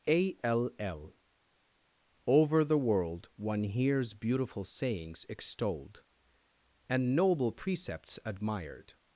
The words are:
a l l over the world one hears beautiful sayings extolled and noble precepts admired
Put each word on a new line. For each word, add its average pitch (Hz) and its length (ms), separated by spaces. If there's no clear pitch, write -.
a 180 360
l 120 360
l 82 340
over 151 380
the 151 140
world 92 580
one 107 260
hears 123 540
beautiful 117 480
sayings 85 680
extolled 98 760
and 127 260
noble 160 360
precepts - 760
admired 98 680